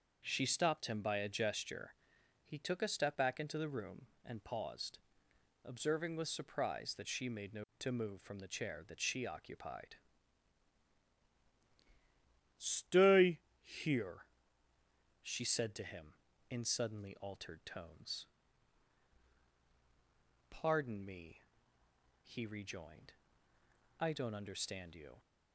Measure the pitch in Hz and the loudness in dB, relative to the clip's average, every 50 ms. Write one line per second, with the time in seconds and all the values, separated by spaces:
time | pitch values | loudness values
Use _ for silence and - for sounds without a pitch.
0 | _ _ _ _ - - - - 135 123 - - 165 165 156 - - - 113 107 | _ _ _ _ -6 -4 0 0 2 2 2 4 4 4 4 2 0 -2 -2 0
1 | 101 107 104 101 101 104 101 - 113 104 101 - - - - - - - - _ | 2 2 2 2 2 0 0 0 0 2 0 -2 -4 -6 -6 -8 -8 -12 -14 _
2 | _ _ - - - _ _ _ _ - 156 143 - - 180 180 - - - - | _ _ -20 -20 -20 _ _ _ _ -10 -10 -8 -2 -4 -2 0 0 -2 2 2
3 | 147 147 - - 131 127 127 - 151 147 - 156 156 151 139 120 101 92 95 - | 2 2 4 4 2 2 2 0 -6 -4 -2 -2 -2 0 -2 -4 -4 -6 -10 -12
4 | - - - - - - 120 110 - - 120 113 95 67 58 - - - - - | -14 -18 -20 -18 -10 -8 -8 -8 -6 -4 -4 -2 -2 -4 -4 -6 -8 -8 -8 -14
5 | _ _ _ _ _ _ _ _ _ _ _ _ - - 127 120 - 151 156 156 | _ _ _ _ _ _ _ _ _ _ _ _ -12 -12 -10 0 2 2 2 2
6 | 165 165 165 160 165 156 - - 143 - - - 131 104 71 55 53 - - - | 0 -2 -2 -2 -2 -2 -4 -6 -6 -6 -2 0 0 0 0 -2 -4 -6 -6 -6
7 | 104 - - - 127 123 117 104 101 98 107 104 104 _ _ _ - 135 127 117 | -4 -4 -4 -2 -2 -2 -2 -4 -6 -6 -6 -8 -8 _ _ _ -2 0 2 2
8 | 110 104 98 92 - - 104 98 98 95 - - 117 101 80 80 80 - 82 - | 0 -2 -4 -8 -10 -8 -8 -8 -6 -6 -4 -4 -2 -4 -4 -8 -10 -12 -6 -2
9 | - - - 131 120 98 80 78 - - - - - 76 62 50 - - - - | -2 -2 0 -2 -4 -4 -4 -8 -8 -12 -12 -8 -8 -8 -8 -8 -10 -12 -16 -20
10 | _ _ _ _ _ _ _ _ _ _ _ _ _ _ _ _ _ _ _ _ | _ _ _ _ _ _ _ _ _ _ _ _ _ _ _ _ _ _ _ _
11 | _ _ _ _ _ _ _ _ _ - _ _ _ _ - - _ - - - | _ _ _ _ _ _ _ _ _ -20 _ _ _ _ -20 -20 _ -20 -20 -20
12 | _ _ _ _ _ - - _ _ _ _ _ - - - - - _ - 180 | _ _ _ _ _ -20 -20 _ _ _ _ _ -6 -4 -4 -4 -4 _ 8 10
13 | 190 196 196 190 185 180 165 - _ _ _ _ _ - - - - 156 143 120 | 12 12 12 12 10 10 8 0 _ _ _ _ _ -14 -12 -4 2 2 2 4
14 | 104 90 85 90 - _ _ _ _ _ _ _ _ _ _ _ _ _ _ _ | 2 -2 -8 -12 -16 _ _ _ _ _ _ _ _ _ _ _ _ _ _ _
15 | _ _ _ _ - - - - 123 - - - 117 110 101 - 98 - 95 87 | _ _ _ _ -10 -6 -4 -2 0 0 2 2 2 0 -2 -6 -8 -6 -8 -10
16 | 78 76 - - _ _ _ _ - - 127 120 113 - - - 120 107 107 107 | -12 -14 -20 -20 _ _ _ _ -12 -6 -6 -2 0 0 0 2 0 -2 -2 -6
17 | 101 98 - - - 98 95 - - - 82 80 - - - 98 85 82 78 - | -8 -10 -10 -8 -8 -8 -8 -8 -10 -12 -12 -12 -12 -10 -10 -10 -10 -10 -14 -16
18 | - - - - - _ _ _ _ _ _ _ _ _ _ _ _ _ _ _ | -10 -10 -10 -10 -10 _ _ _ _ _ _ _ _ _ _ _ _ _ _ _
19 | _ _ _ - - - _ _ _ _ _ _ _ _ _ _ _ _ _ _ | _ _ _ -20 -20 -20 _ _ _ _ _ _ _ _ _ _ _ _ _ _
20 | _ _ _ _ _ _ _ _ _ _ - - - 160 160 156 143 120 110 101 | _ _ _ _ _ _ _ _ _ _ -10 0 4 4 4 4 4 0 -4 -4
21 | 98 98 95 90 85 80 80 - - _ _ - _ _ _ _ _ _ _ _ | -6 -8 -8 -10 -12 -14 -16 -20 -20 _ _ -20 _ _ _ _ _ _ _ _
22 | _ _ _ _ _ - - 127 113 104 107 104 101 - - 92 80 78 80 85 | _ _ _ _ _ -10 -6 -6 -4 -4 -4 -8 -6 -6 -8 -8 -10 -12 -14 -18
23 | - - - _ _ _ _ _ _ _ _ _ _ _ - _ _ _ _ - | -20 -20 -20 _ _ _ _ _ _ _ _ _ _ _ -20 _ _ _ _ -2
24 | 165 165 156 - 131 117 104 104 101 101 95 - - - 101 95 90 85 80 82 | 0 0 0 0 -2 -2 -2 -4 -6 -6 -4 -4 -4 -4 -4 -8 -8 -10 -12 -12
25 | 73 69 64 - _ _ _ _ _ _ | -14 -14 -16 -18 _ _ _ _ _ _